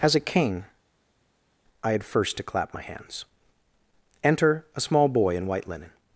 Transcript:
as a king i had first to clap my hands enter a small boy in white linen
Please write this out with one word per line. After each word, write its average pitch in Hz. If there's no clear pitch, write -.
as 151
a 156
king 113
i 113
had 107
first -
to -
clap -
my -
hands -
enter 156
a 151
small 147
boy 104
in 90
white 95
linen 82